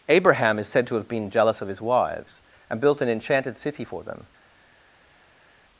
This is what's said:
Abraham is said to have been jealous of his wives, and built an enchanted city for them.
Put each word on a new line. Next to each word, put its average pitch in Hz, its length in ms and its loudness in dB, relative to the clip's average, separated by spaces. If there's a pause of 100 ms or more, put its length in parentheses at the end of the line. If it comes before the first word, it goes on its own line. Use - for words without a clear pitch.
Abraham 127 500 4
is 104 80 -6
said 123 200 0
to 123 80 -4
have 104 120 -4
been 107 220 -6
jealous 110 320 2
of 104 60 -6
his 98 140 -8
wives, 101 600 -2 (280)
and 113 120 -6
built 143 200 2
an 127 80 0
enchanted 131 480 -2
city 147 280 -8
for 90 200 -12
them. - 240 -14 (1500)